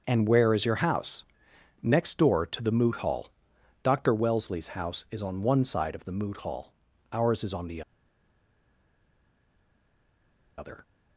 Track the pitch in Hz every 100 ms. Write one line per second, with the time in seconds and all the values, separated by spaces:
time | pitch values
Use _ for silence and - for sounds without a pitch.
0 | - 120 107 117 113 107 117 110 170 110
1 | - - - _ _ - _ _ 117 147
2 | - - 151 87 85 - 113 113 120 113
3 | 90 64 - _ _ _ _ _ - 139
4 | - 110 117 113 - 87 - 95 87 90
5 | - 107 98 92 107 135 127 - 80 -
6 | - 92 101 98 - 65 - _ _ _
7 | _ 113 117 113 104 92 87 82 - _
8 | _ _ _ _ _ _ _ _ _ _
9 | _ _ _ _ _ _ _ _ _ _
10 | _ _ _ _ _ - - - _ _
11 | _